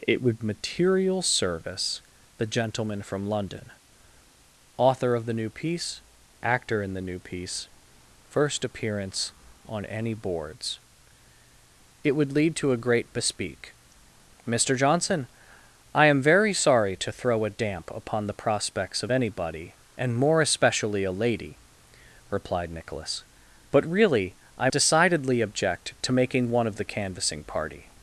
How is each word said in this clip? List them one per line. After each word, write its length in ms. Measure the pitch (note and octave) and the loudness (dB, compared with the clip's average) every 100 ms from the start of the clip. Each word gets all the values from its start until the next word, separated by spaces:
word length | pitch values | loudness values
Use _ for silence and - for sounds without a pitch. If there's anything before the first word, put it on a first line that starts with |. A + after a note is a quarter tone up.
| - | 2
It 160 | A2+ | 2
would 160 | B2 A2 | 2 0
material 760 | A2 G2+ - - F3+ F#3+ F#3+ F#3 | -4 -4 -8 0 2 2 2 0
service 800 | - - F#2+ E2 E2+ F#2+ - - - - - - | 0 0 0 -2 -8 -6 -6 -6 -14 -20 -20 -6
the 100 | A2+ | -2
gentleman 560 | A#2+ A2+ A2+ G#2+ G2+ | -2 -2 -4 -4 -6
from 260 | G2 G2 G2+ | -6 -6 -2
London 320 | G#2 F#2+ F#2 - - _ - - - - _ _ _ _ - | -2 -4 -8 -16 -20 _ -20 -20 -20 -20 _ _ _ _ 2
author 380 | B2+ C3 B2+ | 4 4 0
of 100 | A#2+ | 0
the 80 | A#2 | -2
new 160 | A2+ A2 | -4 -4
piece 520 | - D#3 E3+ - - - - - - | -6 -6 -4 -6 -10 -18 -20 -20 -6
actor 380 | A#2 B2 - A2 | 0 0 0 -4
in 120 | G2 | -2
the 80 | F#2+ | -6
new 180 | F#2 F2+ | -8 -10
piece 480 | - F#2 F2+ - - - - - - - - | -10 -10 -8 -10 -12 -20 -20 -20 -20 -20 -6
first 360 | C#3+ D3 - | 0 0 0
appearance 680 | B2+ - A2+ G#2 G2 - - - - - - | -6 -4 -4 -4 -4 -6 -8 -10 -20 -20 -10
on 160 | A2 | -8
any 280 | G2 A2 A2+ | -6 -6 -4
boards 680 | A2 G2+ E2 D2+ - - - _ - - - - - - - _ - - - | -4 -4 -6 -6 -8 -10 -10 _ -20 -20 -20 -20 -20 -20 -20 _ -20 -20 -2
it 120 | D3 | 0
would 200 | C#3+ C#3 | 2 2
lead 200 | C#3+ D#3+ | 2 2
to 160 | D#3 C#3+ | 2 0
a 60 | B2 | 0
great 360 | B2 A#2 - | 2 0 0
bespeak, 580 | A#2+ - - F2+ C2 - - - - - - - - | -4 -4 -4 -8 -8 -20 -20 -20 -20 -20 -20 -20 -14
Mister 300 | - A#2 - B2+ | -4 0 0 2
Johnson.' 500 | C3+ E3+ - F3+ B2 - - - - - - | 4 2 0 -2 -4 -14 -20 -20 -20 -20 -2
'I 140 | C#3 D3+ | 4 6
am 160 | C#3 | 6
very 300 | C#3 F3+ G#3+ | 6 6 4
sorry 420 | F#3 D#3 B2 G2+ | 2 6 6 4
to 160 | F#2 - | -2 -6
throw 320 | - B2+ A2+ | -2 0 0
a 80 | G#2+ | 0
damp 400 | G#2 G#2+ F#2 - | -2 -4 -4 -8
upon 340 | - - A2 G#2 | -12 -6 -4 -4
the 60 | |
prospects 680 | G2+ - G#2 - - F#2 - | -4 -2 -2 -2 -4 -4 -4
of 100 | G#2+ | 0
anybody, 680 | B2+ A2+ F#2+ E2 D#2+ E2+ - - - | 0 0 -2 -6 -6 -14 -18 -20 -6
and 180 | B2+ | -2
more 280 | A#2 C#3+ D#3+ | 2 4 4
especially 640 | D3 - B2+ - A2 G2+ | 2 4 4 2 -2 0
a 80 | F#2+ | -2
lady,' 480 | F#2 A#2+ G#2+ D2+ D2+ - - - - - - - | 0 0 -2 -6 -16 -20 -20 -20 -20 -20 -20 -6
replied 400 | G2 - F2+ E2+ | -6 -2 -4 -4
Nicholas; 540 | E2 - C#2+ D2+ - - - - - - | -10 -10 -12 -8 -10 -12 -20 -20 -20 2
'but 200 | C#3 D3+ | 2 4
really 440 | F#3 G#3+ B2 F2+ - - - | 2 4 4 0 -6 -20 -2
I 80 | B2+ | 0
decidedly 680 | C3+ - D#3+ F3+ E3+ C3 B2 | 2 4 6 6 4 2 2
object 540 | G#2 - G2 F2 - - | 0 0 -2 -2 -8 -10
to 100 | - | 0
making 380 | B2+ B2 C3+ A#2+ | 2 2 2 2
one 160 | A#2+ A2+ | 2 0
of 100 | G2+ | -4
the 80 | |
canvassing 600 | G2+ - G2 F#2 - D2+ | -6 -4 -6 -4 -4 -6
party. 440 | - E2+ D#2 D2+ - - | -6 -6 -6 -10 -20 -20